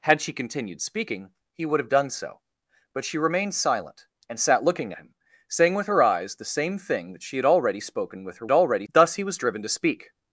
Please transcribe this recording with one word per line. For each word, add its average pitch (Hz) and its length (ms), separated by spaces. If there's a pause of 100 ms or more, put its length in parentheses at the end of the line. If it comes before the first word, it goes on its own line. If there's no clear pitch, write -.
Had 156 180
she - 140
continued 117 480
speaking 101 480 (240)
he 165 120
would 151 140
have 131 100
done 139 200
so. - 300 (540)
But 135 120
she - 120
remained 180 360
silent, - 540 (200)
and 117 120
sat 123 240
looking 139 340
him, - 180 (360)
saying 175 240
with 196 120
her 190 160
eyes 98 340
the 107 100
same 160 320
thing 92 340
that 87 100
she - 140
had 127 80
already 127 360
spoken 95 440
with 92 140
her 117 120
already. 127 420
Thus 160 240
he 196 80
was 190 140
driven 107 260
to 104 60
speak. - 420 (200)